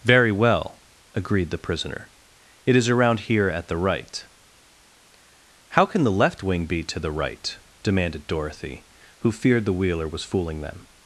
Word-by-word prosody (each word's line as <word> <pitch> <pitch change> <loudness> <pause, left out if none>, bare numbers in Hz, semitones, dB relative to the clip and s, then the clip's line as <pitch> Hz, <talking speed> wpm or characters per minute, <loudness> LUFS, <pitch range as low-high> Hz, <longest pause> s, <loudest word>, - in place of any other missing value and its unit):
"Very 125 -1 +7
well," 105 -2 +2 0.3
agreed 90 -6 -1
the - - -3
prisoner, - - -6 0.6
"it 130 - +5
is 125 -1 +5
around 120 -3 +4
here 105 -3 +2
at 85 0 -5
the 80 - -3
right." 95 0 -2 1.4
"How - - +6
can - - 0
the - - +4
left 95 - +2
wing 90 -3 -1
be 80 0 -3
to - - -6
the 80 -1 -4
right?" 80 +1 -5 0.3
demanded 85 -7 -1
Dorothy, 80 -3 -7 0.3
who 115 - +2
feared 115 +1 +2
the 100 - +1
Wheeler 90 -4 -1
was 80 +2 -7
fooling 80 -5 -4
them. 75 - -12
95 Hz, 165 wpm, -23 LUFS, 80-110 Hz, 1.4 s, Very